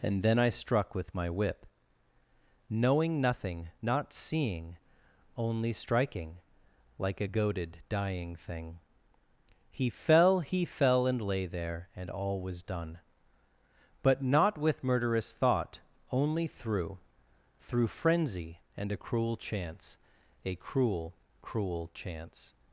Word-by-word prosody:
And 100 -2 0
then 110 +2 +6
I 120 0 +6
struck 105 -2 +1
with 90 - -5
my 90 -2 -2
whip, 100 +4 -2 1.0
knowing 140 +7 +3
nothing, 95 -10 -1
not 120 +6 0
seeing, 90 - -1 0.6
only 115 0 0
striking, 110 - 0 0.6
like 95 +1 -2
a 105 - 0
goaded 95 -5 -1
dying 95 -5 -3
thing. 80 0 -10 0.9
He 130 -2 0
fell 170 +8 +7
he 180 +2 0
fell 125 -5 +4
and 125 -2 +1
lay 95 -2 -1
there 85 +1 -6
and 90 0 -8
all 100 0 -3
was 90 -1 -6
done!" 85 -3 -7 1.0
"But 135 0 +4
not 150 +9 +5
with 150 -3 +1
murderous 120 -3 +2
thought - - +1 0.3
only 155 +5 +2
through 100 - -4 0.6
through 120 -2 +1
frenzy 100 - 0 0.2
and 100 +1 -3
a - - -2
cruel 115 +3 -1
chance 90 -7 -5 0.5
a 95 - -2
cruel, 90 -6 -1 0.2
cruel 90 -6 -3
chance. 85 -4 -7
105 Hz, 120 wpm, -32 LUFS, 90-125 Hz, 1.0 s, fell